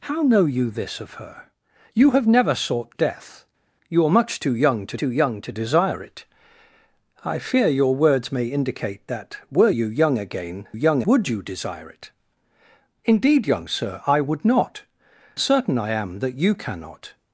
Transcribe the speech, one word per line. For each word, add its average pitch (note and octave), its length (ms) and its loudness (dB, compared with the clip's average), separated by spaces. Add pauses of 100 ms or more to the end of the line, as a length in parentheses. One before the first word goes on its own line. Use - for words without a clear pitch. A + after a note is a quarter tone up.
"How D#4+ 220 -4
know A3+ 220 6
you B2+ 260 0
this G#2 280 -8
of G2+ 160 -14
her? - 300 -16 (480)
You C4 180 6
have B3 140 2
never A3 300 4
sought - 420 -4
death! - 480 -4 (440)
you E3 140 4
are D3+ 60 4
much A3+ 300 2
too C3 160 0
young A#2+ 320 2
to C3 100 -8
too C3 160 -2
young A#2+ 300 0
to B2 100 -10
desire A2+ 540 -2
it!" - 200 -20 (1000)
"I D#3 160 -4
fear B3+ 260 0
your C3+ 300 2
words C#3 340 2
may B2 160 -2
indicate B2+ 640 -4
that, A2+ 300 -10 (120)
were G3 200 4
you A#2 180 0
young C3 320 2
again, F#2+ 520 -8
young C3+ 320 0
would G3+ 260 2
you A2+ 160 -4
desire F2 460 -10
it." - 220 -20 (960)
"Indeed, A3+ 400 2
young F#2 200 0
sir, F#2+ 400 -8
I D3 140 2
would D3 240 -4
not! A#3 380 0 (560)
certain C4 400 0
I G#2+ 140 -2
am G2+ 260 -4
that B2+ 160 -4
you F#3 220 0
cannot." E2 580 -12 (200)